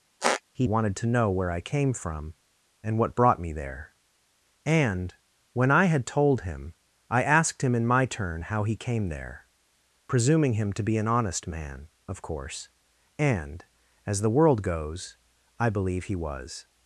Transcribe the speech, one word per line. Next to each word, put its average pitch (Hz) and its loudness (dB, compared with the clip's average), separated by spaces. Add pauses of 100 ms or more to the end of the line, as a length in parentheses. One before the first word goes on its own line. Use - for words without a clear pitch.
(560)
He 131 2
wanted 107 0
to - -6
know 117 2
where 92 0
I 85 -2
came 139 -2
from, 78 -8 (480)
and 107 -2
what 113 0
brought 123 4
me 85 -8
there; 69 -10 (720)
and, 110 2 (380)
when 127 2
I 160 6
had 160 4
told 143 2
him, 78 -10 (380)
I 120 2
asked 156 2
him 123 2
in 117 0
my 127 4
turn 85 -6
how 107 -4
he 110 0
came 107 -4
there, 65 -12 (600)
presuming 135 2
him 104 -2
to 104 -4
be 110 0
an 107 0
honest 117 -2
man, 76 -10 (180)
of 98 -10
course; - -10 (480)
and, 87 -2 (400)
as 101 -2
the 110 2
world 139 4
goes, 82 -6 (420)
I 117 4
believe 92 -2
he 101 -4
was. 69 -8 (180)